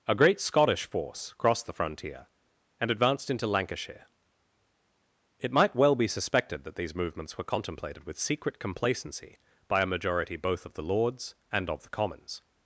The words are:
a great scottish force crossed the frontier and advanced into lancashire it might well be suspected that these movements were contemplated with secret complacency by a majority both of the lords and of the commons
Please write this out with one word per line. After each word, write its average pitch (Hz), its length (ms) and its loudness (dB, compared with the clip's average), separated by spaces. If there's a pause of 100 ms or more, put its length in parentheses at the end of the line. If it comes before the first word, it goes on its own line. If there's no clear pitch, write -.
a 110 80 4
great 175 260 6
scottish 131 440 4
force - 520 -6
crossed 117 300 2
the - 100 -12
frontier 76 480 -6 (540)
and 117 100 0
advanced 120 400 2
into 123 160 -2
lancashire 98 640 -2 (1300)
it 127 140 -4
might 165 240 4
well 139 200 6
be 120 120 2
suspected 95 560 -2
that - 120 -12
these 85 200 -6
movements 85 420 -4
were 90 60 -8
contemplated 78 640 -6
with 76 140 -10
secret - 380 -4
complacency - 800 -4 (300)
by 95 160 4
a 92 80 0
majority 87 460 -2
both 90 280 -2
of - 80 -14
the - 80 -8
lords 110 540 -2 (160)
and 95 180 -2
of 78 140 -6
the - 60 -20
commons - 520 -6 (240)